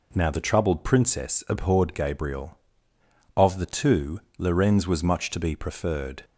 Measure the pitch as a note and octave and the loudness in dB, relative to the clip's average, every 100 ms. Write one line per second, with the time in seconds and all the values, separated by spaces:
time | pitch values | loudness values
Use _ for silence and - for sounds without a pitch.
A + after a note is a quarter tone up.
0 | _ F#2+ E2 C#2 - G#2+ G2+ E2+ - B2+ | _ -2 0 -2 0 2 2 0 2 2
1 | A#2+ - B1 - - - F#2 F#2+ F2 - | 2 -2 -6 -10 -6 -4 0 2 0 -2
2 | D2 C#2+ D2 C2+ C2+ - _ _ _ _ | -6 -4 -6 -6 -10 -18 _ _ _ _
3 | _ _ _ - F#2+ F#2 F2 - D3 F#2+ | _ _ _ 4 4 4 -6 -2 2 2
4 | C#2+ - _ - F2+ F2 G2+ G2+ F2 E2 | 0 -10 _ -4 0 2 4 4 2 0
5 | F2 F2 - F2 E2 D2+ D#2+ - F2 D2+ | 0 -2 -4 -4 -4 -4 -8 -6 -6 -4
6 | C2+ C2+ - | -6 -12 -18